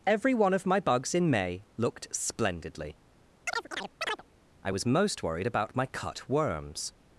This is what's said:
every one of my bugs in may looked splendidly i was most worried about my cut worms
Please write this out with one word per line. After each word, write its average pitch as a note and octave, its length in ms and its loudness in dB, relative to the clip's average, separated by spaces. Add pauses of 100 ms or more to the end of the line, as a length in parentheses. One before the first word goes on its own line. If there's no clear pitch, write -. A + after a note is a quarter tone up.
every A3 260 4
one G3+ 220 4
of F#3+ 100 -2
my F#3+ 140 4
bugs C3 340 2
in F3 160 4
may F#2+ 380 0 (100)
looked - 340 -2
splendidly E2 880 -4 (1700)
i G2 80 -2
was G2 160 -2
most E3+ 360 2
worried E2 240 -2
about A2 300 -2
my C3 120 0
cut - 420 -10
worms F#2 640 -2 (260)